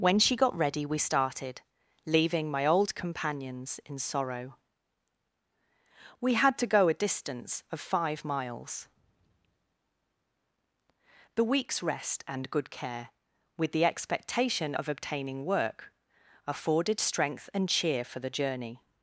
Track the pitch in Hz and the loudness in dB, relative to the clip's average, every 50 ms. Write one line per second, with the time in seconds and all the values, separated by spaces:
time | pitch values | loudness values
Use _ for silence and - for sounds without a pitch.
0 | 175 180 190 208 - - 254 233 262 - - 170 156 143 - 151 147 143 151 151 | 6 6 6 6 4 4 4 4 4 2 4 2 2 2 2 -2 -2 0 0 -2
1 | - - 156 139 135 131 - - 139 131 127 - _ _ _ _ _ _ _ _ | 0 2 2 2 2 2 -2 -6 -8 -8 -10 -10 _ _ _ _ _ _ _ _
2 | _ 160 156 160 160 165 175 165 156 156 143 139 139 147 165 190 202 196 - - | _ 4 4 4 4 4 2 0 0 0 -2 2 4 4 4 4 4 2 -2 -6
3 | - 175 165 - - 151 147 139 135 131 127 127 131 - - - _ - 143 135 | -6 -6 -4 -2 -2 -2 -2 -4 -6 -8 -8 -8 -8 -10 -10 -12 _ -12 -8 -8
4 | - - - 143 135 127 127 123 123 131 127 _ _ _ _ _ _ _ _ _ | -6 -2 -2 -2 -2 -2 -4 -8 -8 -12 -14 _ _ _ _ _ _ _ _ _
5 | _ _ _ _ _ _ _ _ _ _ _ _ _ _ _ _ _ _ _ - | _ _ _ _ _ _ _ _ _ _ _ _ _ _ _ _ _ _ _ -20
6 | - - - _ 240 254 240 220 269 269 254 - 247 196 - 208 190 170 156 - | -20 -20 -12 _ 0 2 4 6 4 4 4 2 0 4 6 6 6 6 4 2
7 | 208 196 - - - - 127 120 - - - - _ _ - 151 - - - 175 | 0 -2 -2 -4 -4 -8 -8 -8 -8 -10 -10 -12 _ _ -10 -10 -2 0 0 0
8 | 170 156 160 143 - 147 143 139 131 123 120 117 127 - - - - _ _ _ | 2 0 -2 -4 -4 -4 -2 -2 -2 -4 -8 -10 -10 -12 -12 -12 -12 _ _ _
9 | _ _ _ _ _ _ _ _ _ _ _ _ _ _ _ _ _ _ _ _ | _ _ _ _ _ _ _ _ _ _ _ _ _ _ _ _ _ _ _ _
10 | _ _ _ _ _ _ _ _ _ _ _ _ _ _ _ _ _ _ _ _ | _ _ _ _ _ _ _ _ _ _ _ _ _ _ _ _ _ _ _ _
11 | _ _ - - - _ _ 226 233 220 269 277 247 - - - 175 165 - 135 | _ _ -20 -20 -20 _ _ 0 2 2 2 0 0 -2 -6 -2 0 -2 -2 -2
12 | - - - - - - 139 131 131 131 - 151 135 - - - - 127 120 120 | -4 -6 -8 -6 -8 -8 -6 -6 -6 -2 -2 -2 -2 -2 -10 -8 -8 -8 -6 -8
13 | 117 - _ _ _ _ _ _ _ _ _ - 160 151 - 156 165 165 - - | -12 -14 _ _ _ _ _ _ _ _ _ -2 -2 0 2 4 4 4 2 0
14 | - - 151 - - - - 233 262 247 - - 170 147 143 117 110 147 147 - | -4 -4 -4 -4 -4 -2 0 2 2 2 0 -2 -2 -2 -2 -2 -2 -2 -6 -6
15 | - - 151 143 135 135 135 135 139 165 196 170 117 110 - - - - _ _ | -4 -6 -4 -4 -4 -4 -6 -6 -2 0 0 2 0 0 -4 -8 -18 -20 _ _
16 | _ _ _ _ _ _ - - _ - 139 - - 170 156 160 170 214 220 - | _ _ _ _ _ _ -20 -10 _ -6 -6 -2 0 2 2 2 2 2 0 0
17 | - - - - 151 143 139 - - - - 196 190 175 - - - 165 143 123 | -2 -2 0 0 0 0 -2 -8 -12 -4 0 0 0 2 0 0 2 2 0 0
18 | 123 - - 131 123 131 - - 139 135 131 127 123 113 120 - _ _ _ _ | -2 -4 -8 -6 -6 -4 -2 -2 -2 -2 -2 -4 -6 -8 -10 -14 _ _ _ _